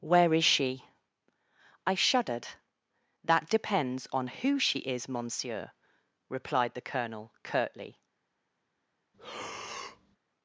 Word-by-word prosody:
"Where 175 Hz, 0 st, +6 dB
is 160 Hz, 0 st, +4 dB
she?" 130 Hz, -4 st, +5 dB, 1.0 s
I 190 Hz, -, +3 dB
shuddered. 195 Hz, -, +2 dB, 0.8 s
"That 165 Hz, +1 st, +3 dB
depends 155 Hz, -, 0 dB
on 130 Hz, -1 st, -1 dB
who 275 Hz, -, 0 dB
she 200 Hz, -, +3 dB
is, 125 Hz, -2 st, -4 dB
Monsieur," 120 Hz, -2 st, -5 dB, 0.5 s
replied 130 Hz, -2 st, -1 dB
the 125 Hz, -, -7 dB
Colonel, 115 Hz, -4 st, -6 dB
curtly. -, -, -3 dB
135 Hz, 90 wpm, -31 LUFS, 125-175 Hz, 1.0 s, Where